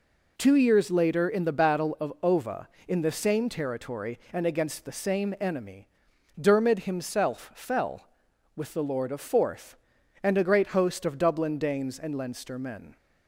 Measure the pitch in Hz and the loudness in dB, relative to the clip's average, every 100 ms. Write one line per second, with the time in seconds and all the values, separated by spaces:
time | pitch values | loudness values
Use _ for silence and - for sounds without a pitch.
0 | _ _ _ - 262 285 247 214 - 175 | _ _ _ 0 4 6 6 4 4 2
1 | 165 165 175 196 165 143 160 151 156 - | 2 2 0 0 -2 2 4 4 0 -2
2 | 151 - 175 180 113 92 - _ - 180 | -6 0 2 2 0 -10 -12 _ -4 0
3 | 156 - 208 214 240 - 139 117 - 117 | 0 0 0 0 0 -4 -6 -6 -8 -6
4 | 107 120 - 175 170 160 156 - - - | -6 -8 -8 -2 -2 0 -4 -6 -12 -8
5 | 196 196 202 196 190 147 101 95 - _ | -4 -2 -2 -4 -4 -4 -10 -18 -20 _
6 | _ _ _ - 165 214 226 208 190 180 | _ _ _ 0 6 6 6 2 0 -6
7 | - 220 165 113 - - - 254 104 65 | -2 0 0 -2 -14 -18 -4 -2 -2 -8
8 | _ _ _ _ _ - 147 160 143 131 | _ _ _ _ _ -10 -6 -4 -2 -2
9 | 131 143 - 247 135 80 - - _ _ | -2 -6 0 2 2 -4 -18 -20 _ _
10 | _ _ 196 196 175 202 196 196 180 - | _ _ 0 2 4 2 4 2 0 0
11 | 170 139 170 156 160 151 147 139 131 123 | -6 0 0 2 -2 -2 -2 -2 -4 -6
12 | 160 143 127 123 - 127 131 101 87 _ | -8 -6 -6 -10 -12 -10 -8 -10 -16 _
13 | _ _ | _ _